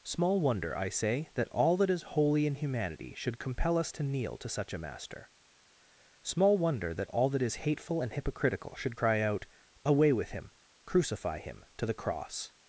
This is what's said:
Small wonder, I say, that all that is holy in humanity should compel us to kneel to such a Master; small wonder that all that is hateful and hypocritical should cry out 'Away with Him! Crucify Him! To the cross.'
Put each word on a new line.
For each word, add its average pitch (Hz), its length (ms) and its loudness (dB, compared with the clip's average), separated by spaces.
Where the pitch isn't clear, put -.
Small 185 380 2
wonder, 107 340 2
I 95 140 -2
say, 120 460 0
that 123 140 0
all 160 280 2
that 190 140 2
is 180 100 0
holy 151 460 2
in 143 80 0
humanity 113 580 -4
should - 240 -4
compel 170 400 0
us 165 140 0
to - 120 -4
kneel 131 340 -2
to - 120 -8
such - 240 -4
a 90 60 -6
Master; - 500 -10
small 196 360 4
wonder 110 360 0
that 92 140 -2
all 127 220 2
that 135 120 0
is 120 140 0
hateful 151 460 -2
and 123 120 -2
hypocritical - 640 -2
should 117 200 -4
cry 110 260 2
out 107 260 0
'Away 147 280 6
with 101 180 0
Him! 87 200 -10
Crucify 98 540 0
Him! 50 260 -12
To 113 100 -2
the 110 80 -2
cross.' - 580 -6